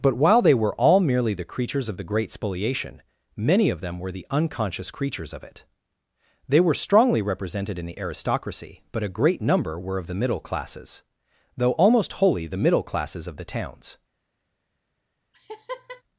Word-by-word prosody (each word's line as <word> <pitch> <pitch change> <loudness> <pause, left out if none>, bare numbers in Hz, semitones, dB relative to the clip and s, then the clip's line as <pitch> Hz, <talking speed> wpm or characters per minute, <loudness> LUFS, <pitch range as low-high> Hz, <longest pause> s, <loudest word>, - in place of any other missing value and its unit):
But 135 -3 +3
while 165 - +6
they 145 - +7
were 110 -3 0
all 190 - +6
merely 125 - +1
the 90 -3 -7
creatures 125 +5 -3
of 105 -5 -6
the 100 - -7
great 110 +5 -2
spoliation, 105 +5 -3 0.3
many 185 - +3
of - - -4
them 90 -1 -7
were 95 +1 -6
the 95 -1 -10
unconscious 115 - -2
creatures 140 - -5
of - - -12
it. - - -18 0.8
They 145 +4 +6
were 170 -4 +4
strongly 215 - +4
represented 100 0 -4
in 85 - -7
the 85 - -11
aristocracy, - - -3
but 110 - -3
a - - -2
great 140 - +1
number 135 - +1
were 95 +2 -5
of 90 - -8
the 90 - -6
middle 120 +5 -1
classes, - - -5 0.5
though 125 0 +2
almost 210 - +4
wholly 180 - +2
the 95 +3 -7
middle 170 - +3
classes - - -4
of - - -10
the - - -10
towns. - - -7
115 Hz, 170 wpm, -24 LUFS, 95-155 Hz, 0.8 s, they